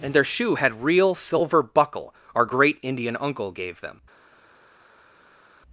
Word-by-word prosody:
And 140 Hz, +1 st, -7 dB
their 145 Hz, -2 st, +6 dB
shoe 235 Hz, -, -1 dB
had 130 Hz, -4 st, 0 dB
real 185 Hz, +5 st, +4 dB
silver 165 Hz, -1 st, +2 dB
buckle 150 Hz, 0 st, -1 dB, 0.2 s
our 120 Hz, +1 st, +3 dB
great 140 Hz, +5 st, +2 dB
Indian 120 Hz, -2 st, -5 dB
uncle 140 Hz, -8 st, -6 dB
gave 90 Hz, -1 st, -10 dB
them. -, -, -14 dB
140 Hz, 135 wpm, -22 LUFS, 120-160 Hz, 0.2 s, their